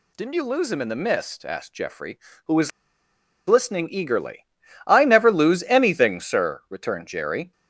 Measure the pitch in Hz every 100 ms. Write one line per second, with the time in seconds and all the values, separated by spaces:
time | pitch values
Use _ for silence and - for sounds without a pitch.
0 | _ - 226 339 262 285 302 156 113 113
1 | 214 135 - - 67 76 - - 85 -
2 | 73 - - _ - 160 147 _ _ _
3 | _ _ _ _ - 240 - 190 165 196
4 | 156 110 65 - _ _ _ - - 226
5 | 285 220 233 185 151 180 - 254 240 165
6 | 117 87 - 110 85 69 _ 95 - 92
7 | 85 87 76 98 180 _